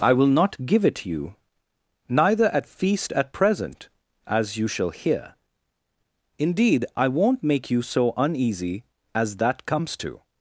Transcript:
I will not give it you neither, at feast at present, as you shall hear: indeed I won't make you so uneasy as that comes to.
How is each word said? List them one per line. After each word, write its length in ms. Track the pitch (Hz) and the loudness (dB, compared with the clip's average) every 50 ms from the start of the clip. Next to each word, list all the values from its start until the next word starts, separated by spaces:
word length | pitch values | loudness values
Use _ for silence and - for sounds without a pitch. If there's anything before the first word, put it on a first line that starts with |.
I 120 | 92 120 127 | 4 4 4
will 140 | 127 139 | 4 4
not 380 | 139 135 151 185 196 - - 127 | 4 4 4 2 2 0 -8 -2
give 180 | 127 185 220 208 | 0 2 4 4
it 220 | 160 - - - | 2 0 -2 -8
you 300 | 92 82 76 71 87 - _ _ _ _ _ _ _ _ _ _ _ _ _ _ - | -6 -6 -4 -6 -8 -12 _ _ _ _ _ _ _ _ _ _ _ _ _ _ 0
neither, 360 | 120 143 160 190 220 208 226 | 2 2 4 4 4 2 2
at 180 | 196 - 147 - | 2 0 -2 -4
feast 480 | - - - 185 190 202 190 - - | -4 -6 -2 0 0 0 0 -2 -2
at 220 | - 139 135 - - | -2 -2 -2 -2 0
present, 560 | - 190 208 214 135 95 69 65 _ - _ _ _ _ _ _ _ _ | 0 2 2 2 0 -4 -8 -8 _ -20 _ _ _ _ _ _ _ _
as 320 | - 104 110 110 104 104 | -2 -2 0 0 -2 -4
you 100 | 110 110 | -4 -4
shall 220 | 110 - - 95 87 | -4 -2 -2 -4 -4
hear: 440 | - - - 165 139 71 - - _ _ _ _ _ _ _ _ _ _ _ _ _ _ _ _ _ _ _ _ _ | -4 -4 -2 -2 -2 -2 -4 -14 _ _ _ _ _ _ _ _ _ _ _ _ _ _ _ _ _ _ _ _ _
indeed 480 | _ 147 170 175 175 240 233 170 120 113 - _ | _ -2 0 2 2 4 4 4 2 0 -4 _
I 120 | - 131 | 0 0
won't 360 | 131 131 151 190 240 262 254 - | 0 2 2 2 2 0 0 0
make 260 | 151 147 131 123 - | 0 0 0 0 -2
you 120 | 120 120 | -2 -2
so 320 | 120 - - 131 123 120 - | -2 0 0 0 0 0 0
uneasy 680 | 120 135 156 170 131 131 120 104 87 90 90 90 107 - _ _ _ _ _ _ | 0 -2 -2 0 0 0 0 0 -2 -4 -6 -6 -8 -10 _ _ _ _ _ _
as 240 | 113 113 107 101 | -2 -2 -2 -2
that 280 | 95 110 120 131 - _ | -2 -2 -2 -2 -4 _
comes 320 | - 147 165 170 - - | -4 -4 -4 -4 -6 -8
to. 260 | - - 76 58 55 _ _ _ _ | -8 -10 -10 -10 -12 _ _ _ _